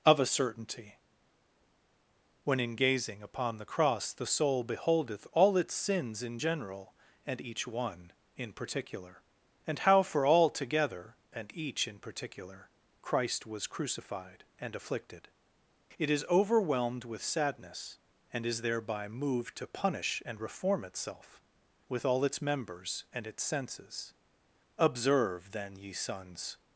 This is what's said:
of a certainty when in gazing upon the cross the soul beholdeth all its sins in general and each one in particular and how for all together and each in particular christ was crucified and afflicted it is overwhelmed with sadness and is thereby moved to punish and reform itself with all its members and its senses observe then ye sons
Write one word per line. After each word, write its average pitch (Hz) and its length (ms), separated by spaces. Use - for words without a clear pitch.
of 156 160
a 135 60
certainty 113 680
when 135 140
in 120 160
gazing 120 480
upon 113 360
the 104 80
cross 131 480
the 123 120
soul 135 380
beholdeth 120 720
all 190 240
its - 160
sins 127 480
in 120 180
general 117 560
and 131 140
each 117 260
one 104 460
in 117 160
particular 104 720
and 156 140
how 196 240
for 147 200
all 160 260
together 120 680
and 107 200
each 156 360
in 104 100
particular 95 720
christ - 420
was 107 220
crucified 95 800
and 110 160
afflicted - 540
it 151 140
is 147 180
overwhelmed 160 760
with 117 200
sadness - 760
and 117 140
is 113 160
thereby 110 460
moved 123 500
to - 80
punish - 580
and 113 160
reform 135 460
itself - 560
with 123 160
all 131 180
its 139 200
members 110 720
and 113 120
its - 160
senses - 680
observe 120 760
then 101 220
ye 98 200
sons 92 640